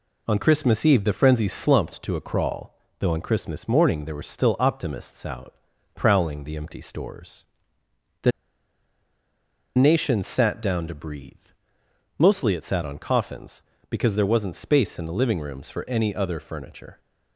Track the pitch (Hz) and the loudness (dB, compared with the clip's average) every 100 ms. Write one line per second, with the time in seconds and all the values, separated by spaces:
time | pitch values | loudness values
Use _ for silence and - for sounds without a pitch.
0 | _ _ - 104 - 151 123 110 156 127 | _ _ -2 2 4 4 4 4 4 4
1 | 101 - 135 120 101 - - 131 80 - | 2 4 4 4 0 0 2 2 2 -6
2 | - 82 - 101 73 - - _ _ _ | -4 -4 -2 -2 0 -4 -12 _ _ _
3 | 92 80 - 107 - 76 - 120 160 80 | -2 -2 0 -2 -2 -8 0 2 2 0
4 | 73 73 - - 123 - 131 127 85 69 | -4 -8 -10 0 0 2 0 0 -6 -6
5 | - - 76 64 64 _ _ _ _ - | -10 -12 -10 -10 -12 _ _ _ _ 0
6 | 117 98 85 73 71 76 78 65 - - | 4 4 2 -4 -6 -6 -8 -10 -10 -10
7 | 62 50 - - _ _ _ _ _ _ | -10 -12 -18 -20 _ _ _ _ _ _
8 | _ _ 123 - _ _ _ _ _ _ | _ _ -2 -2 _ _ _ _ _ _
9 | _ _ _ _ _ _ _ 123 139 165 | _ _ _ _ _ _ _ 4 4 4
10 | - 113 92 - 113 98 110 90 82 76 | 2 0 0 0 0 0 -2 -2 -4 -8
11 | 80 73 67 - _ _ _ _ _ _ | -10 -10 -14 -20 _ _ _ _ _ _
12 | _ - 170 208 120 87 - 92 76 71 | _ 2 2 4 0 -2 -2 -4 -4 -8
13 | - 127 - - - - _ _ _ 110 | -2 -2 -2 -12 -14 -18 _ _ _ -2
14 | 117 101 101 113 101 85 - 147 104 - | 0 2 2 2 0 -8 2 2 2 -4
15 | 80 90 127 90 73 67 71 - - 120 | -6 -2 0 0 -4 -8 -8 -10 -4 0
16 | 107 90 92 80 - 78 69 - - - | 0 -2 -4 -4 -6 -10 -10 -16 -20 -20
17 | _ _ _ | _ _ _